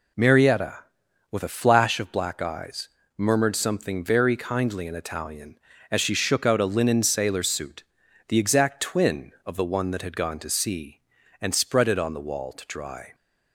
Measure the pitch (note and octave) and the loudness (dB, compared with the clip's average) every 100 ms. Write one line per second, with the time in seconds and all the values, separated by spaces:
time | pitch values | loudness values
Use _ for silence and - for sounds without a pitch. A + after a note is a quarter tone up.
0 | _ - B2 C3 C3+ G#2+ E2 - _ _ | _ 2 6 8 6 4 -2 -10 _ _
1 | _ _ _ G2+ F2 - A#2+ A#2 A2+ - | _ _ _ -8 -8 2 6 6 4 -2
2 | G#2 G2+ F2 - E2+ D#2+ F2+ - - _ | -4 -4 -4 -4 -6 -6 -12 -14 -16 _
3 | _ - G#2 A2 A2 G#2 A2 G#2 - F#2+ | _ -2 2 4 2 0 -4 -4 -6 -6
4 | F2 A2+ B2 A#2+ - B2 B2 G2 E2+ E2 | 0 2 4 0 -2 -2 -2 -4 -8 -8
5 | - E2 D#2+ D2+ D2+ - _ - - G#2+ | -8 -8 -8 -12 -16 -20 _ -20 -4 -2
6 | - G#2 - C3+ A#2+ A2 G2 G#2+ A#2+ A#2 | 0 -2 0 2 2 2 2 2 2 2
7 | G#2+ - G#2 F#2+ F2+ - C#2 - _ _ | 2 0 0 0 -4 -4 -8 -14 _ _
8 | _ _ - A2 G#2+ C#3 C#3 - - F3+ | _ _ 0 0 4 2 2 -2 -4 2
9 | E3 D2 B1 _ - F2 F2+ F#2+ F#2 F#2 | 2 0 -10 _ -10 -4 -2 0 -2 -4
10 | F#2 E2+ E2 D#2 D#2+ - A#2 F2 D2 _ | -6 -4 -6 -6 -6 -4 -4 -6 -8 _
11 | _ _ _ _ G2+ - - B2+ A2+ F#2 | _ _ _ _ -4 -2 2 2 4 2
12 | D#2+ D2+ D2 C#2+ C2 - - D2+ C#2+ C2 | -2 -6 -6 -6 -8 -12 -14 -12 -10 -12
13 | - _ _ _ _ | -16 _ _ _ _